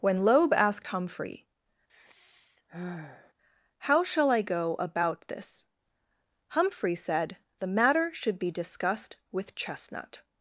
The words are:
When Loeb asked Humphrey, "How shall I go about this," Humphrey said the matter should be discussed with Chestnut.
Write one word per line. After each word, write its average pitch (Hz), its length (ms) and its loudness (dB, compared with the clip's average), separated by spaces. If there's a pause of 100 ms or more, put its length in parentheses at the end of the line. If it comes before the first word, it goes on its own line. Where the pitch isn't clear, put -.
When 190 240 2
Loeb 277 260 6
asked 208 360 2
Humphrey, - 600 -6 (2250)
"How 311 240 4
shall 302 260 2
I 240 100 4
go 170 360 0
about 175 520 -2
this," - 380 -8 (840)
Humphrey 311 480 0
said 165 400 -2 (240)
the 190 60 -4
matter 269 480 2
should 196 240 -4
be 180 120 -2
discussed 180 680 -4 (140)
with 190 220 -6
Chestnut. - 680 -10 (180)